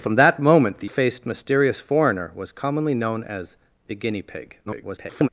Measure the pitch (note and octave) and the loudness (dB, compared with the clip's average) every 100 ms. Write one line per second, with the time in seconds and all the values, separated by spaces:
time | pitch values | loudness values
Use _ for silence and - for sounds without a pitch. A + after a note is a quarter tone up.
0 | A2 G#2+ D3+ E3 D3 E3 A2+ F#2+ G2+ - | 0 4 4 6 6 6 4 -2 -6 -2
1 | B2+ B2+ B2 - - C#3 C#3 A2 - D3 | -2 -2 -8 -8 -2 2 2 -2 -2 2
2 | D3 F#2+ E2+ F#2 F#2+ - C#3 D3 D#3 B2 | 2 0 -6 -10 -14 -8 -6 -2 -2 -2
3 | A2+ A2 A2+ G2+ F2 - _ _ - G2+ | -2 -6 -8 -10 -12 -18 _ _ -14 -8
4 | A2+ G#2 - - - - G#2 A2 G2+ F#2 | -6 -6 -10 -16 -18 -16 -12 -12 -12 -14
5 | E2+ - C3+ | -14 -2 0